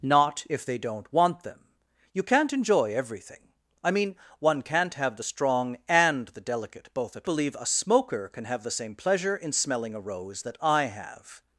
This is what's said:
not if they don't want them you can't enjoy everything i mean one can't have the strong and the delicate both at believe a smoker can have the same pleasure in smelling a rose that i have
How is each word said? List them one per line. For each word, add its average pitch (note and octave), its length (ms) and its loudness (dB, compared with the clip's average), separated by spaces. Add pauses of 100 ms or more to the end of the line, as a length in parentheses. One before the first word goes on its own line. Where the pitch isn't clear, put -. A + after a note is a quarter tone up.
not C#3+ 480 4
if D3 160 -4
they B2 120 -2
don't G#2+ 360 -6
want E3+ 300 2
them - 240 -14 (460)
you F#3+ 100 -2
can't C#4+ 300 4
enjoy G3+ 400 2
everything A2+ 580 -6 (320)
i F3 80 2
mean G3 240 0 (240)
one D3 220 4
can't E3+ 320 0
have B2+ 240 -2
the A#2 60 -10
strong B2 560 0 (100)
and D#3+ 420 4
the A2+ 120 -16
delicate A2+ 540 -6
both A#2+ 200 -4
at - 140 -8
believe D3+ 320 0
a B2 100 -10
smoker F#3+ 640 0
can A#2+ 160 -12
have A#2 180 -6
the A#2 80 -8
same A2 240 -8
pleasure F#3+ 420 0
in D#3+ 160 -8
smelling A#2 420 -2
a G#2+ 60 -8
rose F#2+ 420 -10
that A#2 180 -10
i D3+ 240 2
have G#2+ 580 -12 (160)